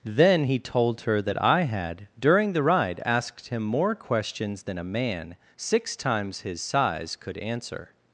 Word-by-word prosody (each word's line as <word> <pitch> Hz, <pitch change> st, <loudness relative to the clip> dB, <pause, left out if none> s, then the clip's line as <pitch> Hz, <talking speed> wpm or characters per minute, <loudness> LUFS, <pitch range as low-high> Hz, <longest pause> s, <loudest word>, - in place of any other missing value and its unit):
Then 155 Hz, -, +5 dB
he 130 Hz, -1 st, +1 dB
told 120 Hz, -1 st, 0 dB
her 110 Hz, -2 st, +1 dB
that 100 Hz, 0 st, -3 dB
I 175 Hz, -, +6 dB
had, 100 Hz, -, -4 dB
during 190 Hz, -, +5 dB
the 155 Hz, -, +2 dB
ride, 150 Hz, -, +2 dB
asked 120 Hz, 0 st, -1 dB
him 120 Hz, -2 st, -4 dB
more 155 Hz, -, +1 dB
questions 110 Hz, -, -4 dB
than 100 Hz, -3 st, -7 dB
a 85 Hz, -, -7 dB
man 90 Hz, -5 st, -4 dB, 0.2 s
six 225 Hz, +1 st, 0 dB
times 100 Hz, -3 st, -2 dB
his 90 Hz, -4 st, -7 dB
size -, -, 0 dB
could -, -, -11 dB
answer. 115 Hz, +3 st, -7 dB
115 Hz, 170 wpm, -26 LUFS, 100-145 Hz, 0.2 s, I